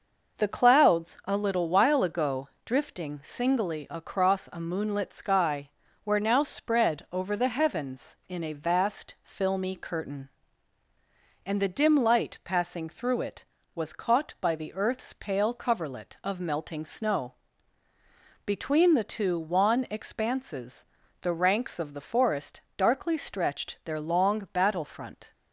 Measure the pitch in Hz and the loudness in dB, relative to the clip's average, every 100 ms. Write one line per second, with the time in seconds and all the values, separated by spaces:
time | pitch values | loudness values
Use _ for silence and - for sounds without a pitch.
0 | _ _ _ - 208 - 247 277 269 170 | _ _ _ -4 -2 4 6 8 6 4
1 | 165 - - 202 202 180 170 180 262 294 | -2 -12 -4 0 0 0 2 4 4 4
2 | 180 165 147 135 143 _ - 262 285 - | 2 0 0 -2 -6 _ -2 -2 -2 -8
3 | 151 147 - - 247 269 185 156 - 160 | -8 -8 -10 -2 0 2 0 -4 -6 -10
4 | - - 185 190 - 165 165 185 214 202 | -6 2 2 2 -2 -8 -4 -2 0 -2
5 | - - - 196 165 147 143 _ _ _ | -4 -6 0 2 2 -2 -8 _ _ _
6 | - 208 214 247 302 - - 233 202 151 | -2 0 2 2 0 -6 -2 2 2 0
7 | - 185 185 202 247 226 311 185 139 131 | -6 -6 -2 0 0 2 0 0 -6 -10
8 | - - _ 180 160 147 165 180 202 - | -14 -20 _ -6 -6 -4 0 2 2 -2
9 | - - _ - 190 190 185 185 - 165 | -16 -20 _ -2 0 0 -2 -6 -6 -6
10 | - 143 135 _ _ _ _ _ _ _ | -6 -10 -12 _ _ _ _ _ _ _
11 | _ _ _ _ - 202 190 185 302 302 | _ _ _ _ -4 0 0 2 4 4
12 | 226 233 147 - - 180 175 175 160 - | 4 2 2 -8 -2 -2 -2 -6 -8 -4
13 | 247 240 123 - - _ _ - 156 - | -2 0 -2 -8 -20 _ _ -6 -6 -6
14 | - 247 302 - 175 160 156 190 208 262 | 0 0 0 -4 -2 -2 -6 -2 -2 -2
15 | - - - 196 214 240 - 214 151 123 | -10 -14 -4 0 0 -2 -2 -2 -2 -8
16 | - - 196 180 175 151 - 151 156 - | -12 -10 -8 -4 -2 -4 -4 -10 -10 -6
17 | 214 180 123 _ _ _ _ _ _ _ | -2 -2 -4 _ _ _ _ _ _ _
18 | _ _ _ _ - 196 - 294 349 294 | _ _ _ _ -4 -4 2 4 6 4
19 | 202 - 196 170 160 180 202 247 247 214 | 2 -2 0 0 0 2 4 2 -2 -6
20 | - - 220 262 - 131 123 - _ _ | -8 -4 -2 -2 -6 -10 -10 -16 _ _
21 | _ _ 180 165 180 214 247 - 151 143 | _ _ -4 2 2 2 -2 -6 -6 -8
22 | - 233 247 147 - - _ - 196 262 | -4 2 2 0 -6 -18 _ 0 2 2
23 | - 330 - 202 165 - - - - 156 | -2 -4 -4 -2 -2 -2 -10 -10 -6 -6
24 | 151 175 190 214 196 180 196 202 147 - | -2 2 2 0 -4 0 0 0 -6 -10
25 | 117 - - _ _ | -14 -14 -20 _ _